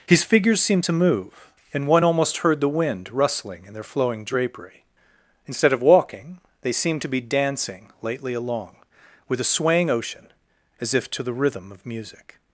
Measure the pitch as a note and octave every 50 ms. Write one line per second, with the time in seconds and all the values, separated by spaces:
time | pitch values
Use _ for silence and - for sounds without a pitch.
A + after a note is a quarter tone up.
0 | _ - F3 E3+ - - A3+ A3 F#3 A3+ A3 - - - G3+ F3+ F3 - E3 E3
1 | F3+ F3+ C3+ G2+ F#2 G#2 - - - - _ _ _ _ - C#3+ C#3+ C#3+ D#3 E3+
2 | E3+ E3+ E3+ D#3+ D#3+ - - - - E3 D#3 D3 C#3+ C#3+ D3 D#3+ E3 D3 A2 F#2
3 | F#2 - A2 C3 C#3+ C#3+ - - - G#2+ F#2 E2+ F#2 G2+ G#2 G#2+ G#2+ - - C#3+
4 | B2+ B2 A#2 A2 G#2+ - C3 B2+ B2+ A#2+ - - F2 F#2 - - _ _ _ _
5 | _ _ _ _ _ _ _ _ _ - B2+ - - C#3+ C3 A#2 A#2+ D3 F3 F3+
6 | - - - G2 A2+ D#3+ F#3 F3+ _ _ _ _ - B2+ A#2+ - - E3+ D#3+ D3
7 | - D3 C3 C3 A#2+ A2+ B2+ C3+ C#3 C#3 C#3 C3 - - F#2+ F#2 F#2+ F#2 _ _
8 | - A2 B2 - C3+ B2+ A#2+ A#2+ A#2+ B2 A#2+ A2+ G2 - _ _ _ _ _ _
9 | - - _ _ _ _ C3 A#2 A#2 - - - D3+ D#3+ E3 F3 F3+ D#3+ B2 A#2
10 | A2+ - - - - - _ _ _ _ _ _ _ _ _ _ B2 A2 B2+ B2+
11 | - - - - A#2+ B2 A#2 B2 C#3 C#3 B2 G2 F2+ G2 G2+ F2+ _ B2 A2+ A2+
12 | G#2+ G2+ - - _ - _ _ _ _